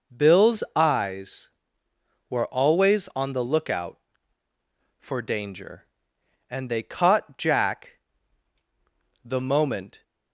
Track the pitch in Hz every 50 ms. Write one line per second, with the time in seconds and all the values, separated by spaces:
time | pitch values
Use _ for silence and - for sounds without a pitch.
0 | _ _ 123 120 147 151 165 185 208 233 226 208 - - _ - 160 156 139 117
1 | 101 98 95 98 98 - - - - _ _ _ _ _ _ _ _ _ _ _
2 | _ _ _ _ _ _ 123 123 117 - - 127 139 151 160 180 190 196 208 208
3 | - - - 131 135 139 131 131 120 120 143 156 151 - 104 90 87 85 - _
4 | _ _ _ _ _ _ _ _ _ _ _ _ _ _ _ _ _ _ _ _
5 | _ - 139 123 117 110 113 107 104 101 95 95 92 - 82 101 _ _ _ _
6 | _ _ _ _ _ _ _ _ _ _ 123 135 135 120 120 113 - _ - -
7 | 180 175 208 208 - - 135 - - 160 143 123 107 98 107 _ - - _ _
8 | _ _ _ _ _ _ _ _ _ _ _ _ _ _ _ _ _ _ _ _
9 | _ _ _ _ _ 117 131 127 131 131 139 147 156 143 117 98 92 110 - -
10 | _ _ _ _ _ _